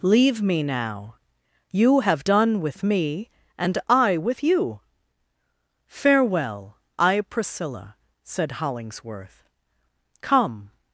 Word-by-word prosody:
Leave 225 +5 +4
me 180 -6 0
now. 115 -6 -6 0.5
You 245 +8 +4
have 165 - 0
done 210 +1 +3
with 150 +1 -6
me, 195 0 -1 0.3
and 180 +1 -1
I 245 -7 +5
with 240 - -3
you. 360 +5 0 1.1
Farewell 165 - +1 0.2
I'' 185 +4 +3
Priscilla,' 135 - -7 0.3
said 155 -6 -6
Hollingsworth, 115 -7 -9 0.8
'come.' 105 -3 0
175 Hz, 100 wpm, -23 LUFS, -, 1.1 s, I